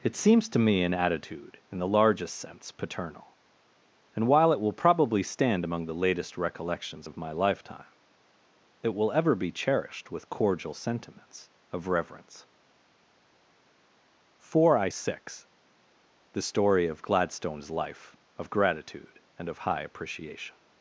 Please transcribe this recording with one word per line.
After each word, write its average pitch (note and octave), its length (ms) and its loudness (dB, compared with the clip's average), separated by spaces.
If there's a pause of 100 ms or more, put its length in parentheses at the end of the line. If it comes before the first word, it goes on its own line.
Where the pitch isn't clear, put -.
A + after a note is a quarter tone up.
It A#2 120 0
seems A3 340 6
to C3+ 100 2
me G#2+ 220 6
an F2+ 140 2
attitude E2+ 640 -2 (120)
in F#2 60 -8
the F2+ 100 -2
largest G2+ 460 4
sense - 380 -16
paternal, - 680 -10 (800)
and A2 120 0
while D#3 240 6
it C3 80 2
will G#2 140 0
probably C#3+ 480 2
stand G2+ 420 0
among E2+ 220 -4
the E2 160 -6
latest F2+ 380 -2
recollections E2+ 680 -6
of D#2 120 -14
my D#2+ 160 -8
lifetime, F#2 500 -2 (1000)
it A2+ 140 -2
will G#2+ 160 2
ever D3+ 240 2
be F#2 160 -2
cherished - 580 -4
with E2+ 200 -10
cordial F2+ 440 -2
sentiments - 760 -10 (220)
of F2 160 -6
reverence. - 580 -4 (1900)
Four D#3+ 400 4
i G2 120 2
six - 600 -6 (840)
THE G2 100 -4
STORY G2 440 2
OF D#2+ 140 -6
GLADSTONE'S E2 720 -2
LIFE D#2 460 -8 (200)
of D#2 140 -10
gratitude, E2+ 720 -2 (180)
and E2+ 100 -6
of D#2+ 100 -10
high D#2+ 220 -2
appreciation." - 760 -12 (240)